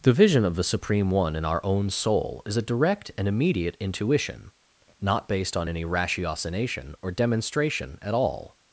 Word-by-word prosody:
The 130 - +8
vision 175 - +7
of 85 -3 0
the 90 - 0
Supreme 100 +2 +1
One 95 -5 +2
in 80 0 -3
our 80 +2 -1
own 100 0 0
soul - - 0
is 105 +2 -2
a - - +3
direct 150 - +1
and 95 - -1
immediate 105 - +1
intuition, 105 +8 -1 0.5
not - - 0
based 95 -1 -1
on 85 -2 -2
any 85 0 -4
ratiocination 85 - -2
or 95 - -5
demonstration 120 +8 0
at - - -5
all. - - -1
100 Hz, 170 wpm, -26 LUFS, 85-120 Hz, 0.5 s, The